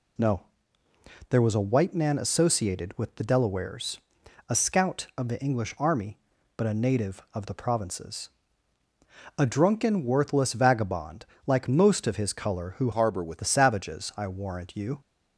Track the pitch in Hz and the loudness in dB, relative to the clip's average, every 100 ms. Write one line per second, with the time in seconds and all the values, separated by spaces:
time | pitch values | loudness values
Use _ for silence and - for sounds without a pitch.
0 | _ - 113 92 _ _ _ _ _ _ | _ 0 0 0 _ _ _ _ _ _
1 | - - - 127 117 104 101 123 170 180 | -20 -20 0 4 4 2 2 2 2 0
2 | 151 143 - - 165 - 107 92 87 - | 0 0 0 2 2 2 0 -2 -6 -6
3 | 107 - 110 127 113 92 90 - - - | -8 -6 0 2 2 -2 -6 -8 -10 -12
4 | _ _ - - - - - 190 185 - | _ _ -20 -20 -4 -2 2 2 0 -4
5 | - - 120 117 139 123 107 - 147 147 | -12 -6 -6 -2 -2 -2 -4 -2 0 0
6 | 101 - _ _ _ - 113 107 127 127 | -4 -12 _ _ _ -4 -2 0 0 0
7 | 98 95 _ 113 104 - - 117 92 - | -2 -8 _ -10 -10 -8 -4 -4 -4 -10
8 | - - - _ _ _ _ _ _ _ | -12 -14 -14 _ _ _ _ _ _ _
9 | _ - - - 135 135 180 220 226 208 | _ -20 -14 0 0 4 4 4 0 0
10 | 120 131 143 143 131 107 127 120 95 90 | 0 0 2 0 0 4 4 4 0 -4
11 | 78 82 - _ - 131 - 139 208 185 | -8 -16 -20 _ 0 0 2 4 4 4
12 | - 104 101 - 107 90 87 - 127 110 | -2 -2 -4 -4 -4 -4 -6 -4 -2 2
13 | 113 95 82 82 95 - 139 104 - 80 | 2 0 -6 -6 -2 4 4 4 -6 -10
14 | - - 101 95 98 90 87 107 104 143 | -12 -8 -6 -6 -8 -8 -10 -8 -6 -8
15 | _ _ _ | _ _ _